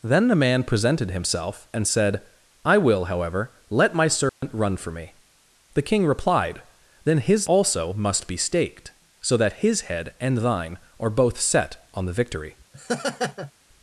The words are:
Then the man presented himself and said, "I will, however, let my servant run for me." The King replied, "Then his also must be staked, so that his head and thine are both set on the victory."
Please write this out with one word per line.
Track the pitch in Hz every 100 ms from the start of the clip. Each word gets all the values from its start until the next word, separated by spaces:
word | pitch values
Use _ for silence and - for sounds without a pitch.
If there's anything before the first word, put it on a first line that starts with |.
Then | 113 151 240
the |
man | 190 127 127
presented | 127 113 117 160 98
himself | 92 87 87 85 - -
and | 113 101
said, | 113 101 98 - _ _ _
"I | 147 208
will, | 147 98
however, | 90 87 85 92 120 _ _
let | 107 208
my | 170 160
servant | - 135 _ 143
run | 110 101 92
for | -
me." | 82 80 - _ _ _ _ _
The | -
King | 143 214
replied, | 170 135 - 160 85 - - _ _ _
"Then | 147 156
his | 123 208 202
also | 190 190 90 82
must | 104 101 - -
be | 90
staked, | - 175 120 - - _ _ _
so | - 120
that | 107 -
his | 214 220
head | - 85 82 -
and | 127 123
thine | 120 98 82 87 _ _
are | 113
both | 107 123 -
set | - 156 - - _
on | - 90
the |
victory." | 85 123 78 78 - _ - - 240 277 - 247 - 143 _ _ _